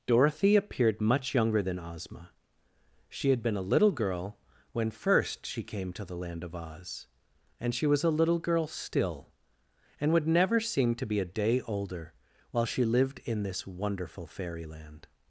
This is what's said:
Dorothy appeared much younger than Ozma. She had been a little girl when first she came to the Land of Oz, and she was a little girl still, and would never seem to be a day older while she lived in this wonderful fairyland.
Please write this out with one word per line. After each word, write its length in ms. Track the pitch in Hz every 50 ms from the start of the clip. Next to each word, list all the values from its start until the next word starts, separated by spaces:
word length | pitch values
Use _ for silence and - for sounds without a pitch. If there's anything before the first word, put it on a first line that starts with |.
| _
Dorothy 480 | - 120 120 135 151 147 - - 202 208
appeared 440 | 202 202 - - - 120 113 101 -
much 340 | 107 110 123 139 131 - -
younger 280 | 123 110 113 107 107
than 180 | 95 92 90 90
Ozma. 520 | 82 82 85 82 - - - 82 85 - _ _ _ _ _ _ _ _ _ _ _ _ _ _ _
She 220 | _ - - - 139
had 140 | 131 120 107
been 140 | 117 104
a 40 | 98
little 300 | 92 92 117 156 208 214
girl 460 | 160 123 110 95 92 87 90 101 - _ _ _ _ _ _ _
when 180 | _ 117 113 113
first 560 | - - - 190 196 151 - - - - -
she 180 | - - 117 101
came 300 | - - 101 95 92 90
to 120 | - 101
the 120 | 87 90
Land 260 | 87 90 87 85 82 90
of 120 | 85 82
Oz, 520 | 85 82 80 82 82 85 - - - - _ _ _ _ _ _ _ _ _ _ _
and 160 | 123 120 123
she 100 | - 156
was 180 | 147 147 143 156
a 60 | 165
little 300 | 156 156 165 165 170 170
girl 280 | 170 175 170 165 160
still, 600 | 151 - - - - - 151 104 90 80 71 - _ _ _ _ _ _ _ _ _ _ _ _ _ _ _
and 120 | 143 151
would 160 | 165 165 147
never 320 | 156 160 170 185 190 226 226
seem 360 | 214 - - 143 127 120 117
to 100 | - -
be 140 | 104 107 104
a 60 | 92
day 360 | 87 - 107 104 110 120 127
older 520 | - - 107 101 98 92 92 85 80 80 _ _ _ _ _ _ _ _
while 140 | - 120 117
she 180 | - - - 120
lived 360 | 113 113 123 135 135 135 - -
in 180 | - 113 107 101
this 240 | 98 95 - -
wonderful 580 | 98 92 87 101 101 101 92 90 - - - 85
fairyland. 840 | - - - 92 87 85 82 82 78 78 78 78 76 76 76 - _ _ _ _ _